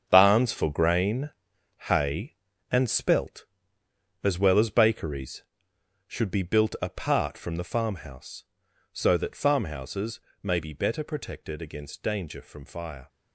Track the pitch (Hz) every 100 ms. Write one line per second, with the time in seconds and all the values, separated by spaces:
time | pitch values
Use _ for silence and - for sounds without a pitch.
0 | _ 95 98 107 123 - 80 73 82 87
1 | 95 120 147 _ _ _ _ _ - 87
2 | 71 76 123 _ _ _ _ 123 127 -
3 | - 151 69 - _ _ _ _ _ _
4 | _ _ 101 87 95 95 113 - 113 110
5 | 76 69 67 - _ _ _ _ _ _
6 | _ - 104 101 90 110 107 - 92 -
7 | - 139 76 - - 85 87 117 113 92
8 | 78 65 - - _ _ _ _ _ -
9 | 104 87 - - 147 143 85 71 67 98
10 | 113 - _ _ 98 90 80 73 101 117
11 | 147 151 - 76 - 78 78 73 73 -
12 | 110 107 82 73 - 76 69 87 85 69
13 | 67 _ _